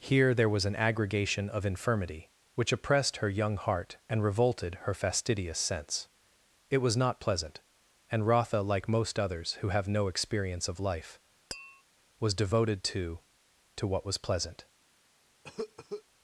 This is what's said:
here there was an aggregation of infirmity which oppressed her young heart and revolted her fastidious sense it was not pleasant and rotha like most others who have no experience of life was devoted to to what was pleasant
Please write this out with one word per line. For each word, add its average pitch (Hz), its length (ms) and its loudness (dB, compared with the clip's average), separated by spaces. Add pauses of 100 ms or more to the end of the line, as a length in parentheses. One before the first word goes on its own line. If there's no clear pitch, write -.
here 135 300 6
there 113 160 4
was 101 160 2
an 101 100 0
aggregation 104 720 0
of 101 160 -4
infirmity 95 680 -2 (240)
which 120 160 0
oppressed 139 460 2
her 107 120 0
young 104 260 0
heart 92 420 -2 (120)
and 110 140 2
revolted 104 580 2
her 98 140 -2
fastidious 95 640 -2
sense - 480 -4 (640)
it 135 80 2
was 120 180 2
not 127 220 0
pleasant 85 420 -4 (480)
and 110 160 0
rotha 113 380 2
like 98 260 0
most 113 300 0
others 90 420 -4
who 104 80 -2
have 95 180 0
no 101 200 0
experience 92 600 -2
of 92 120 -8
life 92 400 -4 (1000)
was 107 140 2
devoted 107 500 2
to 85 360 -4 (560)
to 107 120 -2
what 95 180 0
was 98 100 -4
pleasant - 480 -4 (1600)